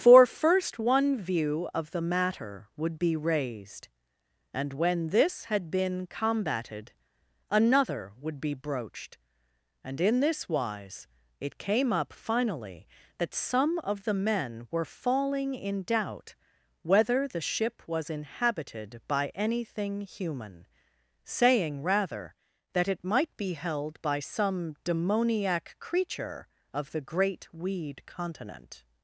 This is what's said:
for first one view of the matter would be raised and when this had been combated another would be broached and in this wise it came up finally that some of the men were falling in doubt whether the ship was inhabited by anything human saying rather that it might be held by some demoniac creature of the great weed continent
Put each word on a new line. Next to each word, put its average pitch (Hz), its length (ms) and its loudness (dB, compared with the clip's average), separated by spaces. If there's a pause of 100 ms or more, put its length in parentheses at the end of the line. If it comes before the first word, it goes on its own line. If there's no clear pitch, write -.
for 254 240 12
first 339 540 2
one 269 360 2
view 165 600 0
of 156 160 -2
the 170 100 -2
matter 170 760 -4
would 160 220 -2
be 165 180 2
raised 139 720 -4 (640)
and 139 220 -4
when 165 360 0
this 226 360 2
had 196 240 -4
been 185 380 -2
combated 143 840 -4 (580)
another 214 680 2
would 143 240 -6
be 147 140 -2
broached 131 640 -8 (640)
and 135 180 -6
in 220 180 4
this 311 300 0
wise 107 560 -2 (340)
it - 200 -6
came 233 340 0
up 170 200 -2
finally 156 720 -4 (320)
that - 160 -2
some 294 420 0
of 202 280 -4
the 214 100 0
men 160 560 -2
were 165 160 -2
falling 269 680 -2
in 196 280 -4
doubt 180 520 -4 (460)
whether 220 480 4
the 165 140 -4
ship - 440 -4
was 160 220 -4
inhabited 147 1000 -4
by 143 280 0
anything 214 680 -4
human 127 680 -8 (580)
saying 180 580 2
rather 160 520 -2 (380)
that 175 160 0
it 190 160 -4
might 226 320 0
be 196 160 -4
held 151 480 -4
by 143 180 0
some 175 640 -2
demoniac 196 960 0
creature 113 680 -4 (240)
of 139 200 -4
the 156 100 -4
great 185 500 -2
weed 165 540 -6
continent 104 760 -10 (200)